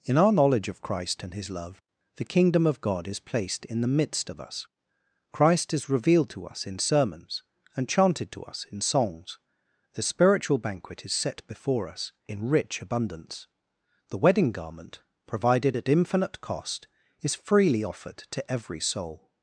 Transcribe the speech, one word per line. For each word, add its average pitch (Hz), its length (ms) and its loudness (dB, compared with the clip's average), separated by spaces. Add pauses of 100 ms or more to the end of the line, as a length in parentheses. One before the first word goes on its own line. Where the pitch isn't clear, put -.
In 127 140 2
our 196 140 6
knowledge 139 360 4
of 95 140 -8
Christ 90 400 -6
and 90 140 -10
His 98 160 -8
love 87 280 -10 (360)
the - 100 -6
kingdom 175 400 4
of 151 160 2
God 92 260 -2
is 95 120 -8
placed - 460 -4
in 117 160 -4
the 120 60 0
midst 139 420 -2
of 78 100 -12
us. - 280 -12 (640)
Christ 165 420 2
is 151 160 -4
revealed 135 420 4
to 90 140 -12
us - 220 -12
in 95 100 -8
sermons 104 640 -2 (340)
and 131 120 -2
chanted 180 460 2
to - 100 -12
us - 220 -12
in 101 160 -10
songs. 98 580 -2 (540)
The - 80 -8
spiritual 180 560 2
banquet 98 480 -8
is 104 80 -6
set - 340 -6
before 113 400 -4
us - 240 -12 (160)
in 107 220 -6
rich - 320 0
abundance. 95 680 -6 (600)
The 110 80 -6
wedding 160 340 4
garment, 82 500 -12 (240)
provided 123 520 2
at 120 120 -4
infinite 175 540 2
cost, - 460 -8 (340)
is - 140 -4
freely 180 480 2
offered - 340 -10 (140)
to - 200 -6
every 110 280 -6
soul. 82 500 -8 (140)